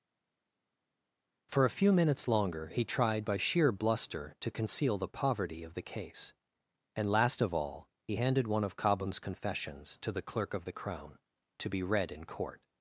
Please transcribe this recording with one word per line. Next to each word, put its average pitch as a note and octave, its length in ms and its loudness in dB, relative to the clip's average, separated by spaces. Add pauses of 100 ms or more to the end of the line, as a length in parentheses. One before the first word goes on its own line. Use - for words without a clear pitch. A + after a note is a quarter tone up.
(1500)
For C3+ 160 6
a A#2 100 0
few G3+ 160 4
minutes E3 360 4
longer F#2+ 400 2
he A#2+ 160 -2
tried A2 400 2
by G#2 120 0
sheer D3 360 4
bluster G2 680 -2
to A#2 120 -2
conceal A2+ 460 0
the F#2 100 -2
poverty F#2 560 -2
of E2 100 -12
the F2+ 80 -6
case, - 500 -8 (640)
and G#2 140 0
last A2+ 320 4
of F#2+ 100 2
all D2+ 380 -4 (140)
he G#2+ 140 -2
handed B2 340 0
one G#2+ 160 2
of G2 100 -6
Cobham's G2 460 0
confessions F2+ 800 -6
to A2 100 -2
the F#2+ 100 -4
Clerk - 320 -4
of F2+ 120 -6
the - 80 -8
Crown C#2+ 460 -8 (400)
to - 100 -4
be F#2+ 140 -2
read F#2 280 0
in D#2 140 -10
court. - 340 -6 (220)